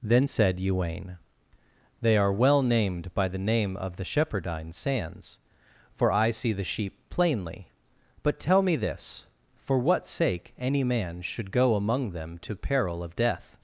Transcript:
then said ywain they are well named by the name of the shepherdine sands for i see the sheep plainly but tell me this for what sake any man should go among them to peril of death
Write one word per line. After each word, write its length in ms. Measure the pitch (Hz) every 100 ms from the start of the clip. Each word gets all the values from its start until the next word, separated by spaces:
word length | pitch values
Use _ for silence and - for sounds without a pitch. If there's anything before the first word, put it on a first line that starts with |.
then 240 | 107 120 139
said 340 | - 98 90
ywain 580 | 95 92 87 82 90 90 _ _ _ _ _ _ _ _
they 140 | 113 110
are 160 | 101
well 300 | 98 131 143
named 520 | 131 117 104 87 87
by 140 | - 95
the 100 | 92
name 380 | 98 113 101 95
of 220 | 92 87
the 60 |
shepherdine 680 | 90 147 151 101 87 80 80
sands 680 | - 139 131 80 82 - - _ _ _ _ _
for 160 | - 120
i 200 | 98 113
see 220 | 113 120
the 120 | 98
sheep 320 | 92 - 98 _ _
plainly 580 | - 175 117 87 87 87 _ _ _ _ _
but 160 | 147 -
tell 220 | 151 190
me 140 | 190 151
this 500 | 95 69 - - - _ _ _
for 160 | - 131
what 280 | 127 180 -
sake 480 | - 156 87 - -
any 260 | 127 139
man 380 | 123 123 90 87
should 300 | 92 - 98
go 240 | 117 127 104
among 360 | 101 131 117
them 260 | 85 80 85
to 140 | - 104
peril 480 | - 135 95 85
of 100 | 85 -
death 420 | 117 85 - -